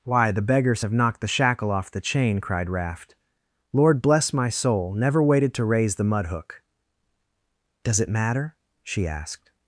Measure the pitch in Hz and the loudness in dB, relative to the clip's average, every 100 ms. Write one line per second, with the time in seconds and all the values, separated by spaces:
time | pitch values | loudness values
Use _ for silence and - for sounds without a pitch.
0 | - 123 110 104 104 131 127 113 104 117 | 0 2 2 0 2 2 2 0 0 2
1 | 117 - 104 - 127 123 107 98 90 98 | 0 0 -4 2 2 2 -2 -2 -4 -8
2 | - 139 120 98 - 90 90 92 87 85 | -4 0 0 0 -2 -4 -2 -4 -4 -8
3 | - _ _ _ _ _ _ 131 156 139 | -18 _ _ _ _ _ _ 2 4 4
4 | 139 156 - 139 123 - 131 104 90 101 | 4 2 2 -2 -2 -2 0 0 -2 -2
5 | 131 156 147 139 139 - 110 113 110 98 | 0 2 4 2 2 0 0 2 0 0
6 | 104 107 87 85 - - _ _ _ _ | 0 0 -4 -8 -12 -20 _ _ _ _
7 | _ _ _ _ _ _ _ _ - 110 | _ _ _ _ _ _ _ _ -2 0
8 | 92 110 110 123 156 _ _ _ - - | 0 0 -2 -2 -6 _ _ _ -8 -4
9 | 85 76 76 - _ _ | -4 -6 -10 -14 _ _